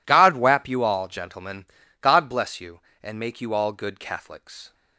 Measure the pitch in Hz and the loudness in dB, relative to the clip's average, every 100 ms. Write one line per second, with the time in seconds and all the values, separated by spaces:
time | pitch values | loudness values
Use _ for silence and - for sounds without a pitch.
0 | - 147 185 139 123 139 - 127 117 98 | 4 6 6 6 2 2 0 -2 0 -2
1 | 92 - 87 95 92 98 92 _ _ _ | -6 -12 -12 -12 -14 -14 -18 _ _ _
2 | 135 165 139 123 104 - 87 85 _ _ | 4 4 2 -6 -6 -8 -16 -18 _ _
3 | 104 107 117 - 117 107 107 104 101 98 | -14 -8 -10 -8 -6 -2 -4 -4 -10 -10
4 | - 87 _ 76 _ - - _ _ | -12 -12 _ -20 _ -20 -20 _ _